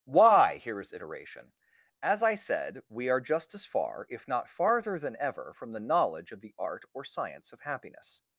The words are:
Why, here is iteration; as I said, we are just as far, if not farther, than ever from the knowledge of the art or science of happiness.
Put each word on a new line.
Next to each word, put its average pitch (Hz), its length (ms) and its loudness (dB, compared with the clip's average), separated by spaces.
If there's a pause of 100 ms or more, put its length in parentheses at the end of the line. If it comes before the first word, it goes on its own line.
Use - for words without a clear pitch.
Why, 156 520 8
here 107 220 -6
is - 140 -10
iteration; 71 600 -12 (480)
as 202 220 2
I 220 120 4
said, 98 540 -4
we 123 200 -4
are 127 120 4
just 151 320 -2
as 202 120 -6
far, - 420 -2
if 120 180 -12
not 123 240 -2
farther, 214 480 0
than 139 200 -6
ever 135 360 -4
from 120 180 -12
the 110 80 -6
knowledge 110 520 0
of 104 80 -14
the 104 180 -18
art 92 260 -6 (100)
or 135 100 -10
science 85 480 -8
of 123 100 -20
happiness. - 600 -12 (160)